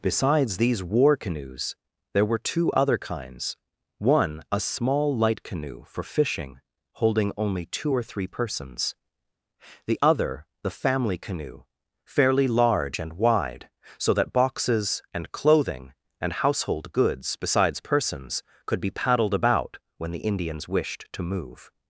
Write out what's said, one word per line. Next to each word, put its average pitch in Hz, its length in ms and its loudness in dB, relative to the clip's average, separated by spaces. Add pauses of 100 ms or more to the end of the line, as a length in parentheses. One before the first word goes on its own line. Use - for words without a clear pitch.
Besides 131 580 2
these 113 240 2
war 123 360 4
canoes, 69 580 -6 (380)
there 101 120 6
were 110 140 2
two - 320 0
other 135 260 2
kinds, 65 600 -8 (420)
one 101 500 2
a 101 120 0
small 139 540 -2
light 110 280 2
canoe 71 440 -8
for - 180 -8
fishing, 71 560 -2 (320)
holding 107 440 2
only 98 280 0
two - 280 -4
or 123 120 0
three 95 240 -4
persons; - 680 -6 (920)
the 117 160 0
other 90 440 0 (160)
the 95 140 -4
family 127 400 0
canoe, 71 460 -8 (420)
fairly 135 440 2
large 113 500 2
and 80 140 -6
wide, 85 560 0 (300)
so - 140 0
that 95 200 2
boxes 123 680 0 (140)
and 85 160 -6
clothing 80 640 2 (260)
and 87 220 -2
household 95 480 -2
goods, 92 460 0
besides 87 440 0
persons, 71 640 -4 (240)
could 101 140 -2
be 95 100 -2
paddled 117 420 0
about 98 460 0 (200)
when 82 120 -4
the 85 160 -4
Indians 82 400 -2
wished - 460 -4
to - 100 -6
move. 85 480 -6 (200)